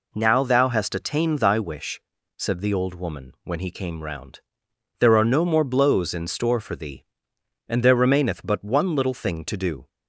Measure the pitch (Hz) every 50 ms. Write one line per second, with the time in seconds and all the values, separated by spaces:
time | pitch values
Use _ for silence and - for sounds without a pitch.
0 | _ _ _ 107 110 110 113 131 139 120 123 120 127 131 120 110 101 - - 95
1 | _ - - 151 165 165 156 135 113 98 104 113 104 85 76 73 - - - -
2 | _ _ _ _ _ _ _ - - - 95 87 95 104 101 95 92 92 87 87
3 | 90 85 78 71 65 64 - _ _ 92 87 82 92 90 82 - 98 87 82 80
4 | 78 76 73 67 65 69 - - _ _ _ _ _ _ _ _ _ _ _ _
5 | 123 117 113 110 110 113 123 151 175 180 160 156 151 131 123 131 139 147 127 95
6 | 87 80 - 85 85 85 - - - 117 123 113 - - 85 69 80 73 67 62
7 | _ _ _ _ _ _ _ _ _ _ _ _ _ - - 123 113 127 127 120
8 | 123 127 135 147 143 110 87 - - 98 104 98 - 104 113 143 180 185 160 143
9 | 127 131 127 - - 104 85 80 80 - 110 92 92 90 76 65 64 _ _ _
10 | _